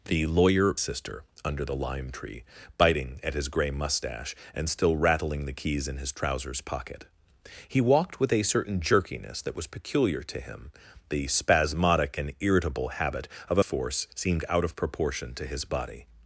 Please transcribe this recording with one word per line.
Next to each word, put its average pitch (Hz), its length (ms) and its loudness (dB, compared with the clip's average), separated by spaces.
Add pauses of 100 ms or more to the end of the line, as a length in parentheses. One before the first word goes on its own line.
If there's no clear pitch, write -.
The 80 200 2
lawyer 92 520 6
sister - 460 -6 (200)
under 71 200 -4
the 67 120 -4
lime 67 340 -4
tree, 55 340 -12 (340)
biting 71 440 4
at 71 120 -4
his 71 140 -2
gray 73 220 0
mustache, 69 640 -4 (200)
and 78 140 -2
still 82 280 2
rattling 78 500 2
the 69 80 -6
keys 71 340 -2
in 67 100 -6
his 67 140 -8
trousers 65 480 -6
pocket. - 460 -10 (640)
He 135 120 2
walked 135 400 4
with 131 120 2
a 110 100 4
certain 101 380 0
jerkiness - 640 2
that - 140 -6
was 85 100 -6
peculiar 92 580 0
to - 160 -8
him, 60 320 -12 (360)
the 71 200 -2
spasmodic 78 920 4
and 71 220 -4
irritable 78 500 2
habit 69 380 -4 (200)
of 90 100 4
a 98 60 6
force 67 560 0
seemed 85 340 0
out 85 160 2
of 87 100 -4
proportion 71 600 -4
to 73 120 -8
his 69 180 -6
body. 62 420 -6 (180)